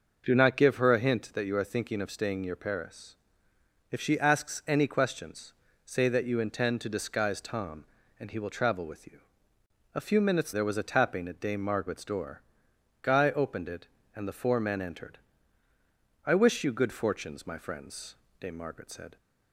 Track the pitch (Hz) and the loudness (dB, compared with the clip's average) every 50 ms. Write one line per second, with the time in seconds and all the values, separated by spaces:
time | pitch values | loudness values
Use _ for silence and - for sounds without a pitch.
0 | _ _ _ _ _ - 127 123 131 131 - - 143 139 - - 127 127 120 107 | _ _ _ _ _ 4 6 8 6 6 6 6 6 6 6 6 6 6 6 6
1 | 120 135 127 104 - - - 107 104 98 101 101 98 - - 120 110 - 110 104 | 4 2 2 0 -2 -6 -8 -6 -4 0 0 -2 -2 0 -2 -4 -2 -2 -4 -4
2 | 98 90 - - 110 101 98 95 92 90 87 _ - 104 101 87 82 - - - | -4 -6 -4 -4 -2 -2 -2 -2 -4 -6 -6 _ -4 -4 -4 -4 -6 -10 -14 -20
3 | - - - _ _ _ _ _ _ _ _ _ _ _ _ _ _ _ - 123 | -20 -20 -20 _ _ _ _ _ _ _ _ _ _ _ _ _ _ _ -8 -6
4 | - - 151 - 139 147 151 - - - - - _ - 147 143 151 127 - - | 0 0 2 4 6 4 4 4 0 -10 -12 -10 _ 0 2 2 2 2 2 0
5 | 135 120 - - 85 78 - - - - _ _ _ _ _ _ _ - - - | 0 0 -2 -12 -14 -14 -14 -18 -20 -20 _ _ _ _ _ _ _ -6 0 0
6 | 127 127 120 123 104 120 123 117 113 107 - - 123 120 120 113 - 113 104 101 | 2 2 2 0 0 0 0 0 -2 -2 -2 0 0 0 0 -2 -4 -4 -4 -4
7 | - - - 113 107 104 98 - - - - 113 101 82 78 76 - _ _ _ | -6 -2 -2 0 0 0 -2 -4 -8 -8 -6 -6 -6 -6 -10 -14 -16 _ _ _
8 | _ _ _ _ 113 101 101 110 104 98 - - 123 120 107 92 85 78 76 - | _ _ _ _ -14 -10 -8 -6 -6 -6 -2 0 0 2 2 0 -6 -8 -10 -14
9 | - - - - _ _ _ _ _ _ _ _ _ _ _ _ _ _ _ 147 | -16 -20 -20 -20 _ _ _ _ _ _ _ _ _ _ _ _ _ _ _ -8
10 | - - 208 214 208 202 185 165 147 - - 104 104 104 101 107 101 - - 131 | -2 2 2 4 4 4 2 2 0 0 -2 0 0 0 0 -2 -4 2 4 4
11 | 127 - - 92 87 87 82 - - 107 104 101 98 101 101 98 87 90 87 - | 4 4 0 -6 -6 -8 -8 -6 -4 -4 -4 -2 -2 -2 -2 -2 -2 -4 -8 -8
12 | - - 104 95 80 67 73 - _ _ _ _ _ _ _ _ _ _ _ _ | -6 -4 -4 -4 -4 -6 -10 -16 _ _ _ _ _ _ _ _ _ _ _ _
13 | - 131 131 139 147 147 - 147 139 - - 98 85 82 87 85 - _ _ _ | 0 4 4 6 4 4 2 0 -2 0 -2 -8 -6 -6 -8 -10 -12 _ _ _
14 | _ _ _ 107 101 95 92 - - 123 123 120 110 104 101 98 92 87 80 - | _ _ _ -8 -8 -8 -8 -2 0 2 2 2 2 0 -2 -2 -4 -6 -8 -12
15 | - - - - _ _ _ _ _ _ _ _ _ _ _ _ _ _ _ _ | -14 -16 -18 -20 _ _ _ _ _ _ _ _ _ _ _ _ _ _ _ _
16 | _ _ _ _ _ 147 160 190 226 240 - - - 147 113 - 127 107 - - | _ _ _ _ _ 2 4 6 6 4 4 2 -2 -2 0 0 0 0 0 -2
17 | - 107 95 - - 82 73 73 - 87 82 80 - - 85 71 69 73 - - | 0 0 0 -2 -6 -12 -12 -10 -10 -10 -12 -10 -8 -8 -10 -10 -10 -14 -16 -16
18 | - - - _ _ _ _ _ - 92 82 85 82 80 76 - - - - - | -16 -16 -18 _ _ _ _ _ -12 -10 -10 -8 -10 -10 -12 -12 -16 -18 -16 -14
19 | 85 80 - _ _ _ _ _ _ _ | -14 -16 -18 _ _ _ _ _ _ _